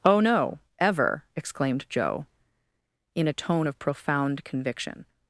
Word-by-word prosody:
"Oh 195 +3 +8
no, 225 -6 +4 0.2
ever!" 175 -5 +3
exclaimed 135 -4 -2
Joe, - - -1 0.9
in 165 -2 +2
a 150 - +3
tone 160 +1 +1
of 140 -2 -3
profound 140 -1 -1
conviction. 130 -4 -5
150 Hz, 125 wpm, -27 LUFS, 140-175 Hz, 0.9 s, Oh